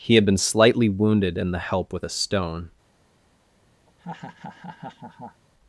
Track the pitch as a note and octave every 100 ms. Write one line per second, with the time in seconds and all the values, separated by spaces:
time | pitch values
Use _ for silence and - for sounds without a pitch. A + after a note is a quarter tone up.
0 | - A2+ G#2 G2 - G#2+ A2+ B2 A2+ F#2+
1 | G#2+ G#2+ F#2+ F2 F#2 F2 - F#2+ E2+ F2+
2 | E2 - - G2+ F2 E2 E2+ _ _ _
3 | _ _ _ _ _ _ _ _ _ _
4 | F3 - B2+ - - - F3+ - C3 -
5 | - - A#2+ _ _ _